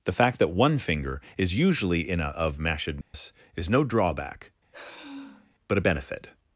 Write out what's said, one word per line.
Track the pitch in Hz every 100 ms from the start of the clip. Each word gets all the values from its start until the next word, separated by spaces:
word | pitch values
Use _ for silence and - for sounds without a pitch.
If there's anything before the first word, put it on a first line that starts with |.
The | -
fact | - 123 -
that | 82
one | 87 143 143
finger | - 78 67 67 - -
is | 95 95
usually | 185 175 95 85 76
in | 87
a | 73
of | 73 80 73
mashedness | 80 78 - 71 - - - _ -
is | - 82
no | 127
drawback, | 143 113 90 69 71 - - _ _ - - - 285 277 - - _ _ -
but | 101
a |
benefit. | 92 78 - - - _ _